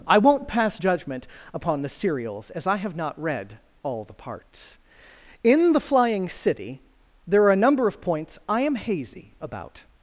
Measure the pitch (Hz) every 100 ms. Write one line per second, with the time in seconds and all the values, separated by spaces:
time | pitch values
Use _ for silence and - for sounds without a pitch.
0 | - 208 254 285 - 226 190 - 185 175
1 | - 131 - - - 170 165 147 139 -
2 | 202 139 113 101 - 170 180 202 196 165
3 | 156 - 160 127 98 107 _ _ 143 117
4 | 104 101 131 113 _ - - - _ _
5 | - - - - 226 294 339 302 - 269
6 | 240 208 180 - 196 143 101 135 _ _
7 | _ _ - 202 202 190 233 277 220 -
8 | - 156 156 - - 220 285 247 208 180
9 | 113 185 - _ - 107 - - _ _